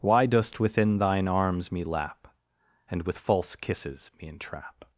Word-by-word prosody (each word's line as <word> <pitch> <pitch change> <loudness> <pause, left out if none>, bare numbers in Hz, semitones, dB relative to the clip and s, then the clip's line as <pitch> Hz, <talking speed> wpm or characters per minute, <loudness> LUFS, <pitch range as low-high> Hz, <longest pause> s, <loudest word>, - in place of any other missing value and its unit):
Why 110 +5 +6
dost 115 -2 +2
within 110 -1 +3
thine 95 -1 +2
arms 95 -1 0
me 90 -1 -4
lap, 80 -2 -6 0.6
And 90 -1 -4
with - - -4
false - - 0
kisses 70 -1 -7
me 80 - -14
entrap. 75 - -13
95 Hz, 155 wpm, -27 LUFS, 85-110 Hz, 0.6 s, Why